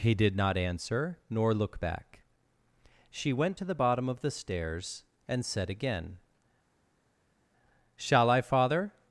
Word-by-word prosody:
He 115 0 +4
did 105 -3 +3
not 95 -1 +2
answer 115 - -2
nor 110 0 +2
look 105 -3 -3
back. - - -6 0.9
She 145 - -2
went 160 +9 0
to 195 - -8
the 190 -6 -3
bottom 125 0 +3
of 125 -1 -7
the 145 -2 -1
stairs 85 -3 -6 0.2
and 125 0 -2
said 95 -3 -2
again: 95 -4 -4 1.8
"Shall 120 0 +5
I, 125 +1 +7
father?" 135 - +2
115 Hz, 140 wpm, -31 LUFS, 95-135 Hz, 1.8 s, I